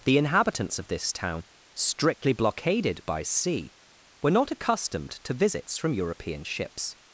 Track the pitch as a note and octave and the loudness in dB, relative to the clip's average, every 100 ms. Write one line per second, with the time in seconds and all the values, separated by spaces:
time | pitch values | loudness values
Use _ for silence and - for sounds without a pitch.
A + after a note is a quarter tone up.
0 | - C3+ D3 F3+ A3+ - F#2+ - - E2+ | 6 4 6 4 2 0 -4 -4 -4 -4
1 | - - F#2 E2 - - - - - - | -4 -4 -4 -4 -8 -20 -14 -2 0 2
2 | D3+ - C#3 C3 A2 - E3 A3 E3 E2+ | 0 2 0 2 2 2 0 0 0 -2
3 | - D#2 - - F3+ C#3 D2 - - - | -4 -4 0 0 0 -2 -6 -16 -20 -20
4 | - - C#3 G3 C#4 D#4 - A3+ - E2 | -20 -2 2 4 2 -2 0 0 0 -4
5 | C#2 - - B2+ G3+ - - - D#3+ A2 | -6 -12 -6 0 2 0 -2 -2 0 0
6 | F2 E2+ - D2+ D2+ - F2 - - - | -2 -4 -6 -8 -8 -6 -6 -6 -8 -8
7 | - | -20